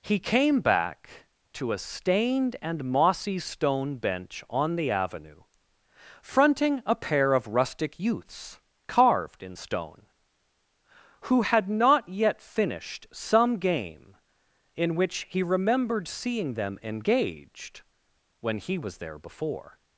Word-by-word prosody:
He 210 Hz, -1 st, 0 dB
came 265 Hz, +7 st, +3 dB
back -, -, -1 dB, 0.3 s
to -, -, -4 dB
a -, -, -1 dB
stained 245 Hz, +7 st, 0 dB
and 165 Hz, -2 st, -5 dB
mossy 180 Hz, +9 st, +2 dB
stone 140 Hz, -4 st, -2 dB
bench 90 Hz, -6 st, -5 dB
on 150 Hz, +7 st, 0 dB
the 165 Hz, -5 st, -1 dB
avenue, 80 Hz, -7 st, -4 dB, 0.8 s
fronting 290 Hz, 0 st, +3 dB
a 230 Hz, -, +2 dB
pair 135 Hz, -7 st, +2 dB
of 130 Hz, -5 st, +1 dB
rustic 130 Hz, +8 st, -1 dB
youths 225 Hz, +6 st, -5 dB, 0.3 s
carved 245 Hz, -, +4 dB
in 90 Hz, -1 st, -13 dB
stone, -, -, -8 dB, 1.2 s
who 255 Hz, -2 st, +3 dB
had 220 Hz, -3 st, +3 dB
not 235 Hz, +1 st, +5 dB
yet 215 Hz, +3 st, 0 dB
finished 215 Hz, -2 st, -4 dB
some 235 Hz, +1 st, +3 dB
game 145 Hz, -, -3 dB, 0.6 s
in 170 Hz, 0 st, 0 dB
which 180 Hz, 0 st, -1 dB
he 185 Hz, 0 st, -1 dB
remembered 215 Hz, +3 st, +1 dB
seeing 215 Hz, -, -4 dB
them 100 Hz, -3 st, -5 dB
engaged 110 Hz, -, -3 dB, 0.6 s
when 110 Hz, -2 st, -3 dB
he 185 Hz, -, -4 dB
was 100 Hz, -, -9 dB
there 80 Hz, -2 st, -11 dB
before. -, -, -9 dB
180 Hz, 125 wpm, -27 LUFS, -, 1.2 s, not